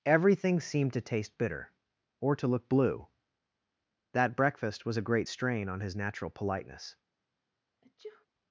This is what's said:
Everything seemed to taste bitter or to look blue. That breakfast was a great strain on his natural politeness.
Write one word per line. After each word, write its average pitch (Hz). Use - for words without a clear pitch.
Everything 180
seemed 139
to 120
taste -
bitter 82
or 143
to 139
look 123
blue. 117
That 120
breakfast 135
was 113
a 113
great 107
strain 117
on 95
his 98
natural 101
politeness. 95